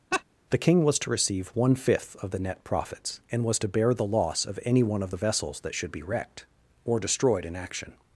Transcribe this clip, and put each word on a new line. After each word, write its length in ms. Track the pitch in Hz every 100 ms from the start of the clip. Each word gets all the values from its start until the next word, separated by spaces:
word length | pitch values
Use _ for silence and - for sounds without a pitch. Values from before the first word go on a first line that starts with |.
| _ 262 _ _ _
The 60 | 139
king 260 | - 175
was 140 | 151 139
to 120 | -
receive 400 | 117 - 98 92
one 240 | 113 127
fifth 420 | 131 - 101 - -
of 80 | 98
the 100 | 92
net 240 | 95 92
profits, 560 | - 92 - - - - _
and 100 | 117
was 160 | 113 110
to 80 | 104
bear 260 | 110 113
the 120 | 117
loss 400 | 104 107 82 -
of 160 | 101 98
any 180 | 120 123
one 220 | 113 104
of 80 | 95
the 80 | 92
vessels 440 | 107 - 76 71
that 140 | -
should 160 | - 87
be 120 | 78
wrecked, 420 | 76 110 - - - _ _ _
or 140 | - 117
destroyed 480 | 101 - 135 98 85
in 80 |
action. 400 | 87 90 - - - _